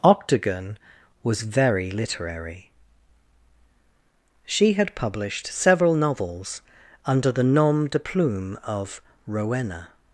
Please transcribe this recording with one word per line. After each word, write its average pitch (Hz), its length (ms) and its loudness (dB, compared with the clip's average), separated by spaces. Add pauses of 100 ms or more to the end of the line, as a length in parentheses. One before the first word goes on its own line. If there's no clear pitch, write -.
Octagon 107 720 2 (460)
was 113 200 -2
very 107 480 0
literary. 85 800 -8 (1700)
She 208 280 2
had 202 220 -2
published 104 520 -6
several 175 460 4
novels 104 680 -2 (440)
under 135 260 2
the 123 120 0
nom 151 440 4
de 143 120 -2
plume 104 680 -2
of 101 380 -8 (240)
"Rowena." 107 640 -6 (240)